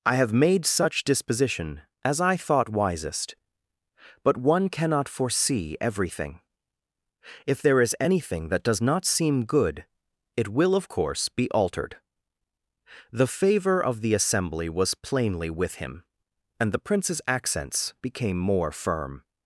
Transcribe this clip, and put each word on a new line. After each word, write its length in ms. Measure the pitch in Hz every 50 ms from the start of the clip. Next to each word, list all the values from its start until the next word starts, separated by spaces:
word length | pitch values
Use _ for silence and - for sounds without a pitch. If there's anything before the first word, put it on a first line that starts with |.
| _
I 100 | 117 123
have 180 | 131 131 107 107
made 320 | 123 147 170 185 196 156
such 380 | - - - 170 165 - - -
disposition 760 | - 139 - - - 120 117 139 120 - - 82 78 73 76 - _ _ _ _
as 160 | 127 147 151
I 160 | 180 185 185
thought 340 | 170 - - 151 135 120 113
wisest; 680 | 107 104 104 95 87 80 78 71 - - - - - _ _ _ _ _ _ _ _ _ _ _ _ _ - - - _ _
but 120 | 135 -
one 320 | 127 123 139 165 185 196
cannot 400 | 185 - 151 165 160 156 143 139
foresee 680 | - - - 131 123 - - - - 139 107 85 76 76 -
everything; 600 | - 120 107 101 95 82 - - 78 73 - - _ _ _ _ _ _ _ _ _ _ _ _ _ _ _ _ _ - - - _
if 160 | - 139 -
there 180 | - 147 135 127
is 160 | 120 110 - -
anything 500 | 147 170 190 175 - - - 82 80 78
that 140 | 92 87 _
does 180 | 120 110 95
not 240 | 117 127 156 185 -
seem 400 | - - - 165 151 143 131 117
good, 400 | 107 - 147 110 82 73 - - _ _ _ _ _ _ _ _ _ _
it 120 | - 113
will 280 | 104 104 135 170 185 190
of 120 | 196 185
course 420 | - - - 82 71 71 - - -
be 200 | _ - 127 -
altered." 460 | - 110 98 87 - 85 65 - - - _ _ _ _ _ _ _ _ _ _ _ _ _ _ _ _ _ _ - - - _
The 160 | - 113 131
favor 540 | 127 - - 196 196 214 208 180 190 185 185
of 200 | - 127 123 110
the 120 | 110 113 107
assembly 560 | 98 - - - 101 92 85 76 80 85 82
was 260 | 80 90 95 - -
plainly 540 | _ - - 139 131 120 107 92 82 85 82
with 260 | 82 82 90 82 -
him, 280 | - 80 65 67 85 _ _ _ _ _ _ _ _ _ _ _ _
and 120 | 113 107
the 80 | 92 127
prince's 420 | _ - 208 202 185 - 175 - -
accents 680 | - 127 123 - - - 82 69 64 - - - - - _
became 360 | - 127 _ - 127 104 92
more 340 | 90 90 101 98 92 85 76
firm. 520 | - - - 98 85 80 73 67 69 67 _ _ _ _ _